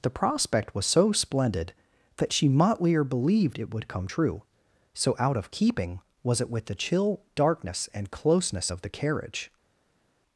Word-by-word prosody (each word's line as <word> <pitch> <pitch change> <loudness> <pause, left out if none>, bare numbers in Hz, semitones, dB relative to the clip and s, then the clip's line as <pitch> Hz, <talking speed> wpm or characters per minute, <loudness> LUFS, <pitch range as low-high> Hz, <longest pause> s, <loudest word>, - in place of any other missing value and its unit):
The - - 0
prospect - - 0
was 100 -1 -2
so 170 - +6
splendid 115 - 0 0.4
that - - -1
she 150 - +4
motlier 170 0 +4
believed 150 - +2
it 115 -1 -8
would 110 0 -6
come 95 -1 -6
true, - - -2 0.5
so - - +1
out 135 +3 +2
of - - -7
keeping 100 - -1 0.2
was 125 0 +1
it 125 - -3
with 115 -2 -5
the 100 - -7
chill 195 - 0
darkness 145 - 0
and 100 -2 -8
closeness 155 - +1
of 90 0 -7
the 105 - -9
carriage. 150 +8 -4
130 Hz, 160 wpm, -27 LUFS, 100-170 Hz, 0.5 s, so